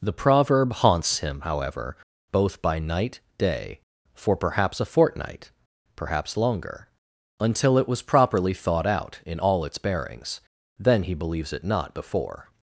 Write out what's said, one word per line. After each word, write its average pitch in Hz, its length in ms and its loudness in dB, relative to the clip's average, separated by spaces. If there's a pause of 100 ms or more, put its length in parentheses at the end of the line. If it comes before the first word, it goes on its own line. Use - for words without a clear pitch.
The 104 120 -2
proverb 135 600 4
haunts 87 460 4
him, 73 220 -6
however, 69 540 -6 (360)
both 98 300 0
by 80 180 0
night 85 400 -4 (180)
day, 57 440 -4 (340)
for 101 200 0
perhaps 92 440 -2
a 113 60 -2
fortnight, - 680 0 (440)
perhaps 76 400 -6
longer, 110 520 -4 (520)
until 123 380 2
it 131 100 2
was 123 140 -2
properly 104 520 4
thought 85 340 -2
out - 380 -4
in 82 140 -8
all 87 280 0
its - 120 -10
bearings; - 640 -6 (360)
then 110 260 4
he 90 100 -4
believes 82 380 -4
it 73 120 -8
not 92 320 -2
before. 57 560 -6 (160)